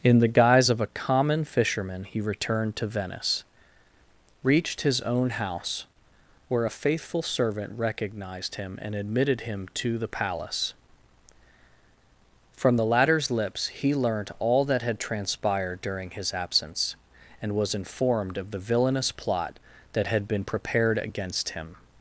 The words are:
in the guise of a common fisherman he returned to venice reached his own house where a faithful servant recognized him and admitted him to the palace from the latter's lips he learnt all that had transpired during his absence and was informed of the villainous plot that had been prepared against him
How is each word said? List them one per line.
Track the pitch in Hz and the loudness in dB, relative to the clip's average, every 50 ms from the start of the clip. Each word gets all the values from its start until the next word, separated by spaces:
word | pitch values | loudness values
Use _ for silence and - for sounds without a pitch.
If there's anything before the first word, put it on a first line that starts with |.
| - | 8
in | 127 120 120 | 10 10 10
the | 117 | 8
guise | 113 113 123 120 120 127 131 127 123 | 8 8 6 8 10 8 8 8 6
of | 117 113 | 2 2
a | 110 | 0
common | - _ - - - 131 131 139 147 151 160 156 | -4 _ -8 -2 0 2 2 4 2 0 0 -2
fisherman | - - 127 110 - - 110 98 92 92 92 98 | 0 2 2 2 2 0 -2 -4 -4 -6 -8 -10
he | - - 113 | -6 -6 -4
returned | 104 107 98 _ - - 113 110 110 110 104 | -2 -2 -4 _ -2 -2 0 0 0 -2 -2
to | - 117 | -4 -6
venice | 104 110 107 95 92 92 - - - - - - _ _ _ _ _ _ _ _ _ _ _ _ _ _ _ _ - _ _ | -4 -2 -4 -4 -4 -8 -6 -4 -4 -4 -4 -6 _ _ _ _ _ _ _ _ _ _ _ _ _ _ _ _ -20 _ _
reached | - 131 143 160 170 - - - | 2 4 4 4 2 0 -8 -2
his | - 147 127 127 | 0 0 0 0
own | - 113 120 123 127 123 | -2 0 0 0 0 0
house | 117 - 110 95 87 85 - - - - - _ _ _ _ _ _ _ _ _ _ _ _ | -2 -4 -4 -4 -4 -6 -6 -6 -6 -6 -8 _ _ _ _ _ _ _ _ _ _ _ _
where | _ 127 117 117 | _ 0 0 0
a | 110 - - | 0 -2 -2
faithful | - 147 156 160 - - - 170 | 0 0 0 0 -4 -4 -6 -4
servant | - - - - 123 113 101 104 104 - - | -4 -2 0 0 0 0 0 -4 -6 -8 -4
recognized | 117 117 110 107 - 113 98 110 104 98 92 92 92 90 - - | -2 -2 -2 -2 -2 -6 -6 -6 -8 -10 -10 -10 -8 -8 -8 -8
him | - 98 92 95 - | -8 -8 -8 -8 -8
and | - 107 104 | -8 -6 -4
admitted | 101 101 104 110 123 135 143 131 113 | -4 -4 0 2 2 2 2 0 -2
him | - - 107 98 95 - _ | -2 -6 -6 -6 -8 -8 _
to | - - 120 113 113 | -4 -2 -2 -2 -2
the | 113 - | -4 -6
palace | - - 110 95 90 82 80 - - - - - - - _ _ - _ _ _ _ _ _ - - - - _ _ _ - _ - _ _ _ _ _ _ _ _ _ _ _ _ _ _ _ _ | -4 -4 -2 -2 -2 -4 -6 -6 -6 -6 -6 -6 -8 -14 _ _ -20 _ _ _ _ _ _ -20 -20 -20 -20 _ _ _ -20 _ -20 _ _ _ _ _ _ _ _ _ _ _ _ _ _ _ _
from | - - 131 120 | 2 2 4 4
the | 117 110 | 4 2
latter's | 110 113 120 131 143 160 156 143 - | 2 4 4 4 4 4 2 0 -2
lips | 123 113 107 95 - - - - - | -2 -2 -2 -4 -4 -6 -8 -8 -6
he | - - 139 | -2 0 0
learnt | 147 139 123 117 110 107 101 - - - | 2 2 0 0 0 -2 -4 -6 -8 -2
all | 107 117 123 135 139 | 0 2 4 4 4
that | 139 135 123 | 2 0 0
had | 117 120 110 - | 0 -2 -4 -4
transpired | - - 113 107 98 95 - - - 104 98 98 95 90 90 95 | -4 -4 -4 -4 -2 -4 -6 -2 0 0 0 0 -2 -4 -6 -6
during | - 101 95 95 92 92 | -6 -6 -4 -4 -6 -8
his | - 107 95 - | -8 -6 -6 -4
absence | - 90 90 - - - - 78 - - - - - _ _ _ _ - - - - - | -4 -4 -6 0 -2 -2 -2 -2 -6 -4 -4 -4 -6 _ _ _ _ -20 -20 -20 -12 -6
and | - 104 104 | -4 -2 0
was | 104 104 98 - | 0 0 0 0
informed | 104 90 - - - 131 127 120 110 98 92 90 98 | -4 -4 -8 -2 0 2 2 2 0 -2 -4 -6 -8
of | 92 107 | -8 -6
the | 104 95 | -8 -8
villainous | 92 107 117 120 127 131 135 135 127 - | -2 0 2 2 4 2 2 0 -2 -2
plot | - - - 113 98 87 85 - - - _ - - - - - - | -4 -4 -2 -2 0 0 -2 -4 -8 -16 _ -20 -20 -20 -20 -4 -2
that | 113 101 | -2 0
had | - 113 107 101 104 | 0 0 -2 0 0
been | 110 101 | -4 -4
prepared | 98 - - 104 - - - 117 117 113 110 107 | -2 -4 -6 -6 -4 0 0 2 4 4 2 0
against | 92 107 101 - 95 90 87 - - - | -2 -4 -6 -6 -6 -4 -4 -4 -6 -6
him | - - 80 80 87 - - _ _ - | -8 -8 -10 -12 -14 -20 -20 _ _ -20